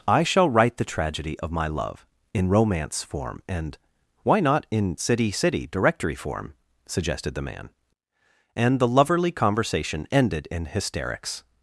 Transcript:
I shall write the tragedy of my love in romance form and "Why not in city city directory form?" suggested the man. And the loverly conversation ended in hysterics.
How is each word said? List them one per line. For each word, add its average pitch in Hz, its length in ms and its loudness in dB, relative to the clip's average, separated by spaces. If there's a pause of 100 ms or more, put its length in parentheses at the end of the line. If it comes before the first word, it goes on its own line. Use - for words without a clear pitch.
I 143 160 4
shall 180 260 4
write 117 280 4
the 117 80 -2
tragedy 78 560 -4
of 78 100 -6
my 82 160 -2
love 60 380 -6 (280)
in 92 160 2
romance 95 540 2
form 82 440 -8
and 80 300 -6 (460)
"Why 165 160 4
not 147 320 2
in 101 260 0
city 113 360 0
city 120 340 -2
directory 95 480 0
form?" 52 400 -8 (300)
suggested 76 500 -4
the 71 60 -4
man. 50 280 -10 (880)
And 123 240 4
the 123 80 4
loverly 170 460 4
conversation 101 760 0
ended 92 400 2
in 85 180 -4
hysterics. - 760 -6 (200)